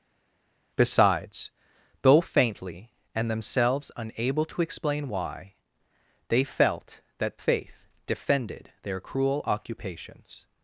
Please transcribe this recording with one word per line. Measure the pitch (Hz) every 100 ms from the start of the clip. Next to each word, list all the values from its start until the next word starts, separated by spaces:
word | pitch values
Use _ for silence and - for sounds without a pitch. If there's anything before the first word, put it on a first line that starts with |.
| _ _ _ _ _ _ _
Besides, | - 120 - 101 85 92 - - _ _ _ _ _
though | 131 151
faintly | - 147 120 104 95 87 110 _ _
(and | 113 117
themselves | 110 110 - 120 135 -
unable | - 110 - 120 143
to | 160 -
explain | 165 - 151 147 143
why), | 98 82 76 98 _ _ _ _ _ _ _ _
they | 120
felt | 143 - 127 85 - - _ _
that | 107 _
faith | - 107 - - _ _ -
defended | 113 - 139 113 - - _
their | 101 95
cruel | - 135 135 139 117
occupations. | 104 - 113 101 85 - - _ - _ _